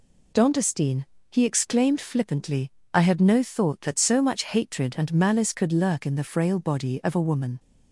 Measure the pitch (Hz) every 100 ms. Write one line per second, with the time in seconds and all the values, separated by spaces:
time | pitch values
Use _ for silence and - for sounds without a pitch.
0 | _ _ _ - 254 285 - - 143 131
1 | - - _ - 240 - - 233 262 285
2 | - 240 226 143 - 139 135 - _ 180
3 | 175 180 190 233 254 - 175 - - 143
4 | - 247 269 - - 214 - - 131 143
5 | 156 165 190 220 214 - 170 165 185 156
6 | 147 143 143 170 170 190 165 143 131 127
7 | 175 175 160 147 127 123 _ _ _